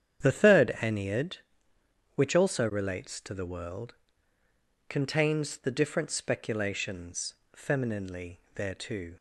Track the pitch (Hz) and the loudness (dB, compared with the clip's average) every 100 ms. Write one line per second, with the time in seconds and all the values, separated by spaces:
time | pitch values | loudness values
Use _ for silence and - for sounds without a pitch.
0 | _ _ 139 - 208 185 120 - 113 107 | _ _ 2 6 8 10 6 2 -2 0
1 | 98 107 170 - _ _ _ _ _ _ | 0 -2 -4 -8 _ _ _ _ _ _
2 | _ - 143 175 190 - 117 101 98 92 | _ -2 2 4 4 2 -2 0 -4 -6
3 | - - - 98 90 90 87 92 117 _ | -8 -16 -12 -8 -6 -8 -8 -10 -12 _
4 | _ _ _ _ _ _ _ _ _ 147 | _ _ _ _ _ _ _ _ _ -4
5 | 139 156 151 156 143 - 135 120 147 - | 0 2 2 0 -4 -4 -4 0 0 0
6 | 151 - - 120 - 107 101 95 - 90 | -4 -6 -4 -4 -2 -2 -2 -4 -8 -8
7 | 87 - - _ _ - - 143 120 104 | -10 -10 -10 _ _ -12 -4 -2 0 -4
8 | 95 90 87 87 _ - 101 92 - 107 | -6 -10 -12 -14 _ -8 -6 -6 -8 -8
9 | 85 85 | -8 -12